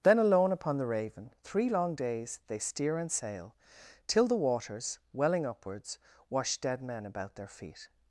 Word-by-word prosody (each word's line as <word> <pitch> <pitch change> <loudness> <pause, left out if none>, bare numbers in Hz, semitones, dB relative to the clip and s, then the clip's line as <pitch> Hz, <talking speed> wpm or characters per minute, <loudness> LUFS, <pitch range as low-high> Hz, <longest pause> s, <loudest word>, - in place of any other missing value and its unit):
"Then 215 - +10
alone 190 -4 +7
upon 165 -6 -1
the 130 -2 -1
Raven 110 0 -4
Three 215 +5 +1
long 175 -5 +1
days 120 -4 -4
they 110 -2 -5
steer 150 +8 -1
and 165 -1 -4
sail, 105 - -3 0.5
Till 225 +3 +6
the 245 - +3
waters, 120 - -1
welling 155 +4 +2
upwards, 100 -4 -8 0.3
Wash 135 0 +1
dead 130 -2 -3
men 120 -4 -7
about 100 -1 -9
their 100 -1 -11
feet. - - -15
130 Hz, 170 wpm, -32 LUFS, 110-170 Hz, 0.5 s, Then